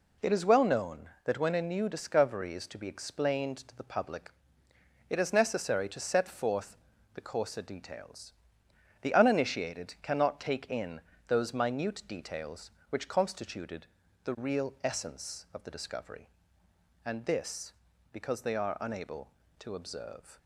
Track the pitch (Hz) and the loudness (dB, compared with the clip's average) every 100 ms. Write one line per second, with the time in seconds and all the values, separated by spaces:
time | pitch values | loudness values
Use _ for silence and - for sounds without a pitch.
0 | _ _ - 202 180 240 240 120 90 78 | _ _ 0 2 8 8 8 4 2 -10
1 | - - - 127 160 175 170 180 214 165 | -14 -6 -2 0 2 0 0 -2 -2 -4
2 | - 160 135 107 90 85 - 107 101 - | 4 6 6 2 -4 -6 -10 -8 -8 -8
3 | - - 143 139 139 131 - - - 98 | -10 0 0 0 -2 -6 -12 -14 -6 -6
4 | 92 85 - _ _ _ _ _ _ _ | -4 -8 -10 _ _ _ _ _ _ _
5 | _ 170 180 208 220 - - 101 101 - | _ -2 4 4 4 0 2 2 0 -6
6 | - 185 185 - 120 101 - - _ _ | 2 2 2 -2 0 0 -4 -20 _ _
7 | _ - - 120 104 - 90 92 - 55 | _ -16 -4 -2 -2 -6 -8 -12 -10 -12
8 | 50 - - _ _ _ _ _ _ _ | -14 -16 -18 _ _ _ _ _ _ _
9 | 147 175 240 196 127 - 85 85 90 - | 4 8 8 8 2 0 -4 -6 -10 -10
10 | - 147 147 - 151 135 - 127 90 82 | -2 4 4 2 -2 -2 0 -4 -2 -8
11 | - - - 120 117 127 120 127 185 202 | -14 -20 2 2 2 0 0 0 -2 -4
12 | - 95 - 80 76 85 - _ _ 139 | -10 -10 -6 -6 -6 -10 -16 _ _ -6
13 | - 190 190 - 113 101 85 82 - _ | 0 2 2 -2 -10 -8 -8 -10 -12 _
14 | _ _ - 120 131 139 135 - 131 - | _ _ -6 -4 0 0 -2 -2 -4 -2
15 | 85 67 - - - - - - - 64 | -6 -10 -12 -12 -12 -12 -12 -10 -8 -8
16 | - - - _ _ _ _ _ _ _ | -8 -16 -18 _ _ _ _ _ _ _
17 | 117 113 120 139 - - - _ _ _ | -6 -4 -2 -2 -4 -12 -12 _ _ _
18 | _ 107 - 120 120 110 101 - 117 101 | _ -10 -4 -4 -2 0 -2 -2 -4 -6
19 | 85 76 67 _ _ _ 120 95 90 71 | -8 -10 -12 _ _ _ -10 -10 -8 -10
20 | 57 - - - | -10 -14 -18 -20